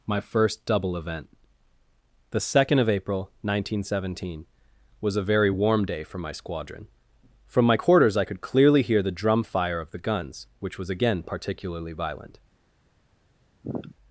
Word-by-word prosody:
My 105 -1 0
First 110 +1 0
Double 95 -5 0
Event 80 -2 -8 1.0
THE - - 0
second 140 0 +4
of 120 -3 +3
April, 95 -1 -2
nineteen 100 0 -2
seventeen, 90 -4 -6 0.5
was 105 -2 -2
a 105 - +1
very 105 0 +3
warm 105 +2 +2
day 75 -4 -5
for 95 - -12
my 80 -4 -7
Squadron. - - -10 0.6
From 120 - +3
my 115 -1 +6
quarters 160 - +6
I 100 -2 +2
could 95 -1 -8
clearly 140 +3 +6
hear 110 -4 +2
the 95 -1 -2
drum 110 +5 +1
fire 90 -4 -2
of 80 - -10
the - - -9
guns - - -5
which - - -8
was 95 0 -8
again 95 -2 0
particularly 85 -3 -7
violent. 85 +1 -8
100 Hz, 155 wpm, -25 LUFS, 90-110 Hz, 1.0 s, my